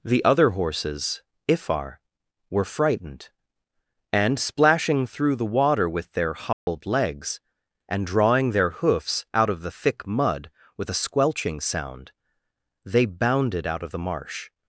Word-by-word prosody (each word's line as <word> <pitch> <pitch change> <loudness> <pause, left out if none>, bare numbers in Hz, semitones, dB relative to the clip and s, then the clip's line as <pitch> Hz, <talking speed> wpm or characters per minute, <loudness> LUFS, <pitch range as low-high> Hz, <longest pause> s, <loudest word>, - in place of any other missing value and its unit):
The 125 +1 +1
other 165 -7 +7
horses 80 -5 -3 0.3
ifar 70 -1 -1 0.5
were 100 +1 0
frightened, 90 - -2 0.8
and 105 +7 +3
splashing 155 0 +4
through 145 +3 0
the 115 -3 -4
water 140 -5 +3
with 85 +1 -6
their 80 -2 -1
hobbled 85 0 -6
legs, 70 -1 -1 0.5
and 100 0 -3
drawing 110 +7 +4
their 100 -6 +2
hoofs - - 0
out 110 -1 +3
of 90 -5 -6
the 90 - -6
thick 85 - -2
mud - - -1 0.3
with - - -6
a - - 0
squelching 135 - 0
sound, 65 -2 -5 0.7
they 120 +5 +3
bounded 115 -1 0
out 80 +1 -3
of 85 - -9
the 85 +1 -6
marsh. 90 -5 -7
100 Hz, 140 wpm, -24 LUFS, 85-130 Hz, 0.8 s, other